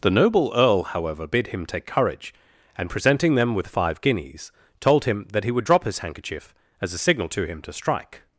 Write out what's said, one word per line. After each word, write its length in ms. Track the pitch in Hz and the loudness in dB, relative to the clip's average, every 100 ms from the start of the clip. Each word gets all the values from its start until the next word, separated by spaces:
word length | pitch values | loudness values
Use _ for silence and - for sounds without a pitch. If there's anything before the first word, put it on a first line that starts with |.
The 100 | 98 | 4
noble 400 | 98 208 220 131 | 4 4 4 0
earl, 280 | 120 127 98 | 4 4 4
however, 440 | 82 87 82 78 78 | 0 -4 -4 -6 -2
bid 200 | 120 120 | -2 -2
him 180 | 95 | -8
take 200 | 82 85 | -6 -8
courage, 480 | - - 113 - - _ _ _ _ | -2 0 0 -2 -16 _ _ _ _
and 140 | - 90 | -10 -6
presenting 460 | 104 131 143 170 | 2 2 4 2
them 180 | 135 120 | 4 2
with 140 | 104 - | 0 -2
five 340 | - 85 80 | -2 -2 0
guineas, 500 | 139 107 67 76 - _ _ _ | 0 0 -4 -16 -20 _ _ _
told 260 | 135 147 | 4 4
him 220 | 123 104 98 | 2 -4 -4
that 120 | 104 | -4
he 80 | 107 | 0
would 140 | 120 | -2
drop 200 | 107 175 | 2 2
his 140 | 110 - | 2 -6
handkerchief 560 | 85 - - 76 - _ _ _ | -10 -10 -10 -12 -12 _ _ _
as 140 | 95 | -6
a 40 | 87 | -2
signal 300 | - 143 101 | 0 0 -2
to 160 | - 82 | -4 -6
him 160 | 80 | -8
to 120 | - | -12
strike. 480 | - - 104 - - _ | -6 -4 -4 -6 -20 _